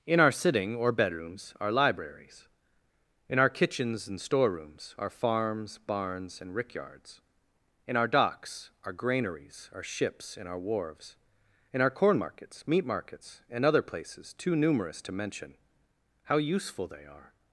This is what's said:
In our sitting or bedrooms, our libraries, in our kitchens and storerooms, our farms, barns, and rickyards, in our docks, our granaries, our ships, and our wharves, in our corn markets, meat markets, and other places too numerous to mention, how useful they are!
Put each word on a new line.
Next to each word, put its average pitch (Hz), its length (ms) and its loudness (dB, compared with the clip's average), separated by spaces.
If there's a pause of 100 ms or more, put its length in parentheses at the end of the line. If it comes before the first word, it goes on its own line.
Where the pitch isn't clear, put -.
In 170 120 4
our 151 120 10
sitting 113 440 2
or 120 160 2
bedrooms, 87 680 0
our 104 100 0
libraries, 95 760 0 (800)
in 131 80 0
our 131 140 6
kitchens 123 560 -2
and 98 120 -8
storerooms, 85 760 0
our 101 140 -4
farms, 110 640 0
barns, 95 640 -4
and 92 140 -12
rickyards, 69 680 -10 (640)
in 123 120 -2
our 117 100 4
docks, - 640 0 (140)
our 98 80 -8
granaries, 92 800 -4
our 92 100 -12
ships, - 540 -6
and 98 100 -12
our 90 120 -8
wharves, 90 580 -6 (560)
in 131 80 0
our 131 100 4
corn 196 260 4
markets, - 480 -6
meat 170 200 2
markets, - 560 -8 (100)
and 120 140 -2
other 151 160 6
places - 520 -12
too 175 220 -2
numerous 147 460 2
to - 100 -10
mention, 92 440 -8 (680)
how 147 140 0
useful 151 500 -2
they 73 180 -16
are! 73 280 -20 (200)